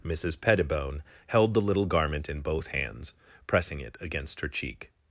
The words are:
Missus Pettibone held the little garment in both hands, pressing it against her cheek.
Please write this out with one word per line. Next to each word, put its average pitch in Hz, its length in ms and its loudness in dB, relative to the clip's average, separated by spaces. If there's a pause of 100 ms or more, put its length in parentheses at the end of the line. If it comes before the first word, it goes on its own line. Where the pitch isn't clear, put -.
Missus 82 320 -2
Pettibone 76 680 0 (240)
held 110 260 4
the 110 80 6
little 101 240 2
garment 78 420 0
in 76 140 -6
both 78 260 -2
hands, 60 460 -6 (320)
pressing 85 340 2
it 60 220 -10
against - 400 -6
her 71 60 -4
cheek. - 440 -8 (180)